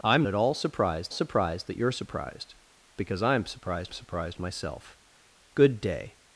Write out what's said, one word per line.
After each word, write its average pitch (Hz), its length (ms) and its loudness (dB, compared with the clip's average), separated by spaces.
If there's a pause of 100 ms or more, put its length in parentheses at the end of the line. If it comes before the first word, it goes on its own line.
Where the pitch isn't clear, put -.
"I'm 127 240 6
at 98 80 0
all 120 200 4
surprised 90 580 0
surprised 90 560 0
that - 100 -6
you're 120 140 2
surprised, - 640 -10 (420)
because 98 260 -4
I'm 120 240 2
surprised 90 460 -6
surprised 85 480 -8
myself. 90 580 -8 (580)
Good 139 260 6
day." - 360 -4 (200)